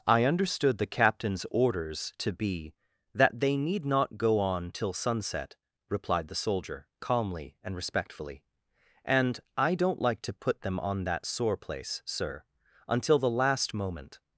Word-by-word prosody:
"I 115 0 +7
understood 145 - +3
the 105 - -1
captain's 110 -5 +2
orders 105 -11 0
to - - -1
be 85 -5 -4 0.4
that 120 - +5
they 140 +2 +3
need 160 +5 -1
not 135 -5 +2
go 110 -1 +3
on 90 -3 -1
till 95 - -3
sunset," 110 0 -3 0.3
replied 85 -3 -1
the - - -12
soldier, 95 -5 -3
calmly 95 - -2
and 95 - -6
respectfully, 90 0 -5 0.6
"and 130 -3 +3 0.2
I 145 +7 +4
don't 185 0 +1
like 120 -2 +1
to - - -5
put - - -2
them 95 -1 -3
on 100 0 -2
that 85 -2 -2
sore - - 0
place, - - -7
sir, - - -4 0.4
until 135 +6 +4
the 130 - +2
last 130 +3 +2
moment." 95 -5 -6
110 Hz, 155 wpm, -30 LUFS, 95-135 Hz, 0.6 s, I